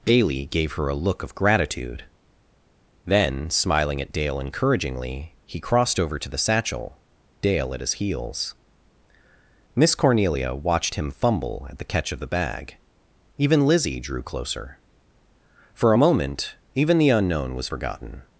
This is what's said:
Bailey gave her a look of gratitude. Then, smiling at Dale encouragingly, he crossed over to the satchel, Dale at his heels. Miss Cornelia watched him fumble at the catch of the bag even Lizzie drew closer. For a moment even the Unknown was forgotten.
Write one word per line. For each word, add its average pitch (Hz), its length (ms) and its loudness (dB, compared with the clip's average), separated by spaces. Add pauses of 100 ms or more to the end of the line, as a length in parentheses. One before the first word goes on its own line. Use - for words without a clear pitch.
Bailey 82 440 2
gave 80 260 -2
her 76 140 -2
a 69 80 0
look 87 260 -2
of - 140 -10
gratitude. 76 680 0 (1000)
Then, 80 440 0
smiling 76 520 0
at 67 100 -10
Dale 73 280 -2
encouragingly, 67 960 -4 (100)
he - 140 -10
crossed 120 400 2
over 76 180 -2
to 69 120 -8
the - 100 -6
satchel, 110 640 -2 (400)
Dale 76 320 0
at 62 80 -8
his 64 120 -4
heels. 64 640 -6 (1200)
Miss 156 200 4
Cornelia 82 600 2
watched 85 400 -2
him 76 160 -4
fumble 71 580 -2
at - 80 -14
the - 80 -10
catch - 260 -4
of 65 80 -8
the 69 80 -8
bag 76 480 -6 (600)
even 143 280 4
Lizzie 139 340 0
drew 62 220 -6
closer. - 580 -8 (960)
For 113 200 6
a 110 100 6
moment 92 560 2 (180)
even 151 220 4
the 156 120 6
Unknown 85 460 2
was 64 140 -6
forgotten. 60 560 -8 (180)